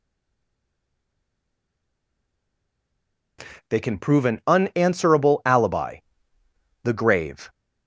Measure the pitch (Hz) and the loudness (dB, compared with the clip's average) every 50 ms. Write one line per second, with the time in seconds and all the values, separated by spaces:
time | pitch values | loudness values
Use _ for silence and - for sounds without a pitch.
0 | _ _ _ _ _ _ _ _ _ _ _ _ _ _ _ _ _ _ _ _ | _ _ _ _ _ _ _ _ _ _ _ _ _ _ _ _ _ _ _ _
1 | _ _ _ _ _ _ _ _ _ _ _ _ _ _ _ _ _ _ _ _ | _ _ _ _ _ _ _ _ _ _ _ _ _ _ _ _ _ _ _ _
2 | _ _ _ _ _ _ _ _ _ _ _ _ _ _ _ _ _ _ _ _ | _ _ _ _ _ _ _ _ _ _ _ _ _ _ _ _ _ _ _ _
3 | _ _ _ _ _ _ _ _ - - - - _ _ 113 110 - 127 107 90 | _ _ _ _ _ _ _ _ -20 -20 -20 -20 _ _ -4 -4 -4 -4 -8 -6
4 | - - 147 147 123 123 110 - _ - 170 185 190 196 _ 175 175 180 175 - | -2 0 0 2 2 0 -4 -2 _ 0 2 2 0 -2 _ 0 0 0 0 0
5 | - 170 156 147 139 147 147 - _ 127 127 123 113 92 85 82 69 60 60 - | 2 2 2 4 4 2 0 2 _ 2 2 2 2 0 -2 -4 -6 -8 -12 -18
6 | _ _ _ _ _ _ _ _ _ _ _ _ _ _ _ _ _ 117 117 104 | _ _ _ _ _ _ _ _ _ _ _ _ _ _ _ _ _ -4 -4 0
7 | 113 113 101 90 80 71 - - - - _ _ _ _ _ _ _ | 2 2 2 2 -2 -6 -12 -16 -20 -20 _ _ _ _ _ _ _